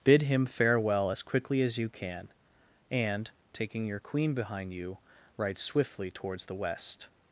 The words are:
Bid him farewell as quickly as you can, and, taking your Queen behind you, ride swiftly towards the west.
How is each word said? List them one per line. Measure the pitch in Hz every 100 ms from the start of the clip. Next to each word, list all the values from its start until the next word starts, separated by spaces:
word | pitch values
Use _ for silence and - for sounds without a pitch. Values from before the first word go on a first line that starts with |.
Bid | - 147
him | 143 135
farewell | 127 - 117 117 107 101 98
as | 95
quickly | - 131 - 135
as | 127 117
you | 113
can, | - 95 87 101 _ _ _ _ _ _
and, | 131 110 104 107 _ _
taking | - 110 113 110
your | 101
Queen | - 147 156
behind | 131 107 101 92
you, | 90 90 95 _ - - -
ride | 101 98
swiftly | - 147 135 - 95
towards | - 98 92 -
the |
west. | 95 90 85 - - - _ _